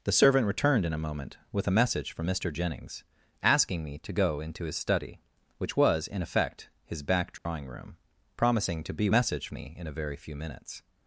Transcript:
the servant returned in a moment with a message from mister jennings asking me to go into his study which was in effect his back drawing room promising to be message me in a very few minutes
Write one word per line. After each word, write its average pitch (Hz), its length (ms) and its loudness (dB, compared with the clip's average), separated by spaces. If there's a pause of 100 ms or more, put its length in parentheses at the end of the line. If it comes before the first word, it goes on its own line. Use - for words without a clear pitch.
the - 80 0
servant 135 360 6
returned 120 360 2
in 82 100 0
a 78 140 -2
moment 73 300 -6 (140)
with 101 160 0
a 95 100 4
message 110 340 2
from - 160 -2
mister 90 280 0
jennings 82 500 -4 (400)
asking 98 400 2
me 73 160 -6
to - 140 -10
go 85 260 2
into 80 240 -6
his 78 140 -4
study 69 420 -2 (380)
which - 180 -4
was 95 320 4
in 92 160 -2
effect - 460 -2 (160)
his 73 180 -8
back 87 300 0
drawing 80 340 -6
room 62 300 -12 (400)
promising 101 480 2
to - 80 -6
be 98 200 2
message 113 360 0
me 65 260 -10
in 82 120 -8
a 73 100 -6
very 73 180 -2
few 73 200 -10
minutes - 480 -8 (220)